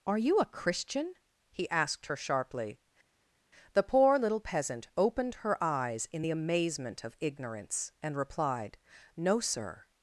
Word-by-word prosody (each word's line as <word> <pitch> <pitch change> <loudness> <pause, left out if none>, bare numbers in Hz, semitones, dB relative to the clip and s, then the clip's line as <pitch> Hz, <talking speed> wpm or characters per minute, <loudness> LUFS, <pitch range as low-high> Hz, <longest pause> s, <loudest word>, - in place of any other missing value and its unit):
''Are 200 +2 +2
you 325 - +5
a - - +2
Christian?" 270 - -2 0.4
he - - -4
asked - - +1
her - - -3
sharply. 130 -6 -3 0.9
The 200 -1 +6
poor 270 +3 +7
little 220 -2 +1
peasant 135 - -3
opened 235 +4 +1
her 205 - +3
eyes 125 -8 0
in 160 -1 -5
the 160 - 0
amazement 160 - -1
of 115 - -10
ignorance, 125 -9 -4
and 150 -2 -5
replied: 135 - -2 0.4
"No, 190 +7 +2
sir." - - -2
160 Hz, 145 wpm, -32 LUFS, 130-215 Hz, 0.9 s, poor